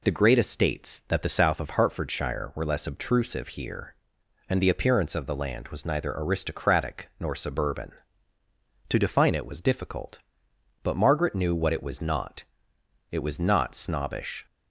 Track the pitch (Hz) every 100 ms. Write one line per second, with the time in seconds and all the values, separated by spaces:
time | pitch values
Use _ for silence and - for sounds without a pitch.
0 | 107 82 107 123 - - 87 50 - -
1 | _ 85 80 - 82 78 78 - 110 -
2 | 73 - 65 53 52 - 78 76 - 69
3 | - 123 117 67 - - 64 92 - _
4 | _ _ _ _ _ 95 92 - 127 120
5 | 80 82 67 69 69 58 58 73 82 76
6 | 71 - 78 95 - - - 90 69 -
7 | - _ 82 69 73 71 73 67 50 -
8 | _ _ _ _ _ _ _ _ - 113
9 | 98 - 151 80 58 - 131 123 - -
10 | - - _ _ _ _ _ _ - 76
11 | 110 147 170 95 90 85 80 80 67 62
12 | 80 73 50 - - _ _ _ _ _
13 | _ 85 69 76 87 98 60 - - 76
14 | 69 53 - - - _ _